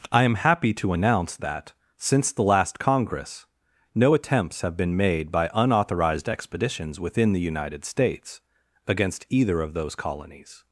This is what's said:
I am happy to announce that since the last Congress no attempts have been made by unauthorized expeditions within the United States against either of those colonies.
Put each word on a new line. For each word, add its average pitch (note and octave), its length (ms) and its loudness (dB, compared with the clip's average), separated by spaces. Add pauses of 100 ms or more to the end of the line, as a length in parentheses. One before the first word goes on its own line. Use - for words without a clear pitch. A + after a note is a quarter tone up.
I B2 140 6
am A#2 120 4
happy D3+ 400 2
to F#2 180 -2
announce F2+ 440 0
that D2 360 -8 (260)
since C3+ 340 0
the - 100 -2
last G2 360 2
Congress G#2 680 -2 (480)
no B2+ 200 6
attempts C3+ 460 0
have E2+ 160 -4
been F2 200 0
made E2 360 0
by E2 220 0
unauthorized G2+ 720 2
expeditions - 720 -6
within G#2+ 320 0
the F#2 80 0
United D2+ 440 -6
States - 580 -4 (440)
against G2 440 -2
either G#2 320 2
of D#2 120 -6
those D#2+ 220 -6
colonies. D2+ 760 -12